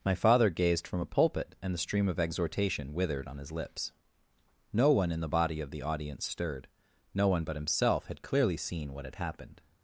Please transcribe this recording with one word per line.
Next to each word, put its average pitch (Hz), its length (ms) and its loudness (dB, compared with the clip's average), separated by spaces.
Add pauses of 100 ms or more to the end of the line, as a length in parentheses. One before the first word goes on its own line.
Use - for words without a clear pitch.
My 95 120 2
Father 113 340 6
gazed 85 380 2
from 90 120 -2
a 85 60 0
pulpit 139 560 0
and 92 120 -4
the 85 40 -2
stream 101 300 0
of 87 120 0
exhortation 82 760 -2
withered 76 340 -2
on 69 100 -10
his 71 140 -10
lips. - 400 -8 (800)
No 127 200 4
one 92 200 4
in 82 80 -2
the 82 80 -2
body 80 320 2
of 73 120 -4
the 73 100 -6
audience 73 440 -4
stirred; 73 420 -4 (460)
no 101 140 2
one 87 160 2
but 78 140 -4
himself 78 480 0
had - 160 -8
clearly 120 340 0
seen 78 380 -6
what 67 120 -8
had - 100 -10
happened. 78 460 -8 (220)